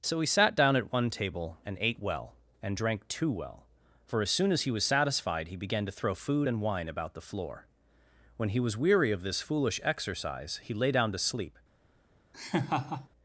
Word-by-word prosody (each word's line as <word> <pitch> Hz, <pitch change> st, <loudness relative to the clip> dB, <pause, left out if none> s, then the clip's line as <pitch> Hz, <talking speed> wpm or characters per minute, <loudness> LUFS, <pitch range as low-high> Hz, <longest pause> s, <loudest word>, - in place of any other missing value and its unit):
So 165 Hz, -, 0 dB
he 160 Hz, -, +1 dB
sat 205 Hz, +7 st, +6 dB
down 135 Hz, -2 st, +7 dB
at 125 Hz, -5 st, 0 dB
one 125 Hz, -1 st, +2 dB
table 85 Hz, -7 st, -5 dB
and 100 Hz, -2 st, -8 dB
ate 115 Hz, +2 st, +1 dB
well -, -, -5 dB, 0.3 s
and 100 Hz, -, -4 dB
drank 110 Hz, 0 st, -2 dB
too 160 Hz, +5 st, -1 dB
well, 120 Hz, -, -9 dB, 0.4 s
for 110 Hz, -, -1 dB
as 105 Hz, -, +1 dB
soon 190 Hz, +2 st, +4 dB
as 165 Hz, -, +3 dB
he 135 Hz, -, -1 dB
was 110 Hz, -4 st, 0 dB
satisfied 140 Hz, -, +2 dB
he 95 Hz, -, -11 dB
began 100 Hz, +3 st, -2 dB
to 100 Hz, -, -6 dB
throw 100 Hz, 0 st, -2 dB
food 140 Hz, +8 st, 0 dB
and 115 Hz, -4 st, 0 dB
wine 100 Hz, -6 st, -2 dB
about 80 Hz, -, -7 dB
the -, -, -11 dB
floor. -, -, -9 dB, 0.7 s
When 110 Hz, -3 st, -2 dB
he 125 Hz, -, +1 dB
was 115 Hz, -3 st, -1 dB
weary 180 Hz, -, +5 dB
of 95 Hz, -4 st, -2 dB
this 95 Hz, -1 st, -1 dB
foolish 150 Hz, -2 st, 0 dB
exercise, -, -, -3 dB
he 120 Hz, -, -7 dB
lay 130 Hz, +5 st, +1 dB
down 120 Hz, -4 st, +3 dB
to 95 Hz, -, -6 dB
sleep. -, -, -1 dB
110 Hz, 200 wpm, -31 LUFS, 100-140 Hz, 0.7 s, down